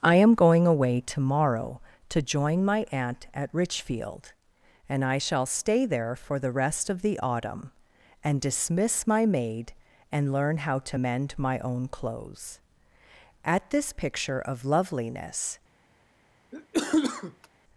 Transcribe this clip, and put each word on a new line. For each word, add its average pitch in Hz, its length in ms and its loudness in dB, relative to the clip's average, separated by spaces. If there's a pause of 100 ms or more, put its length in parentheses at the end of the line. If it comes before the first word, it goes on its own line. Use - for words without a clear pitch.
I 170 120 6
am 208 180 10
going 170 320 6
away 135 340 4
tomorrow 131 800 0 (300)
to 160 140 2
join 151 420 0
my 208 260 0
aunt 127 440 -4
at 139 180 -6
Richfield, - 800 -4 (560)
and 135 160 0
I 131 140 0
shall 131 260 -2
stay 226 400 0
there 123 300 -2
for 139 240 -4
the 131 100 0
rest 131 400 0
of 185 140 -4
the 208 160 0
autumn, 123 500 -4 (540)
and 143 180 0
dismiss 170 640 0
my 220 220 4
maid 117 460 -2 (380)
and 143 220 0
learn 143 240 0
how 143 220 -2
to - 180 -6
mend 127 420 -2
my 131 240 -2
own 127 260 -4
clothes." - 760 -10 (840)
At 175 260 0
this 285 220 -2
picture - 480 -4
of 127 240 -8
loveliness 135 960 -2 (2250)